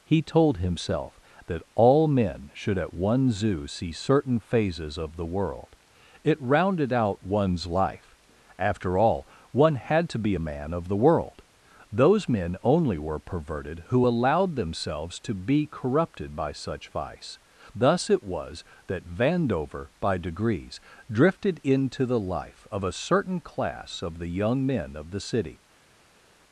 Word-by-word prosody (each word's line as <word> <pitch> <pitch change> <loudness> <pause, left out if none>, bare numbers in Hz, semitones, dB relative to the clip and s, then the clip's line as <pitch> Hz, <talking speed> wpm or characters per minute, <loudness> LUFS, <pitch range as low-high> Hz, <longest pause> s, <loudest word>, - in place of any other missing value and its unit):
He 155 +1 +4
told 160 -1 +4
himself 90 -3 -4 0.3
that 80 - -6
all 130 +8 +8
men 115 - 0
should - - -2
at - - -4
one 115 +9 +2
zoo 100 -9 -2
see 85 +2 -7
certain 130 - +2
phases 90 - -2
of 80 -1 -7
the 85 -1 -6
world; 95 +3 -5 0.5
it 155 0 +2
rounded 150 +2 +3
out 110 -5 +1
one's 95 -3 0
life. 95 +3 -2 0.4
After 90 0 -1
all, 105 -9 +3 0.2
one 150 +5 +6
had 155 +7 +1
to 120 - -4
be 105 -3 0
a 90 - -1
man 75 0 -7
of 85 +1 -6
the 100 - 0
world. 155 +8 +4 0.5
Those 205 -5 +5
men 90 -7 -1
only 150 - +3
were 75 0 -5
perverted 80 -2 -9
who 125 0 +4
allowed 135 +9 +3
themselves 85 -3 -5
to 120 - -5
be 140 +11 +1
corrupted 130 - -2
by - - -4
such - - -10
vice. - - -9 0.4
Thus - - +3
it - - +4
was - - -8 0.2
that - - -6
Vandover, 85 - -1
by 95 -2 +1
degrees, 90 - -4 0.3
drifted 175 - +3
into 135 -1 +2
the 120 -1 +1
life 90 -3 -7
of 100 -2 -5
a 90 - -1
certain 185 - 0
class - - -6
of 85 0 -7
the 85 0 -8
young 110 +9 0
men 95 - -2
of 75 +3 -13
the 100 -2 -6
city. - - -4
105 Hz, 155 wpm, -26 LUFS, 85-135 Hz, 0.5 s, all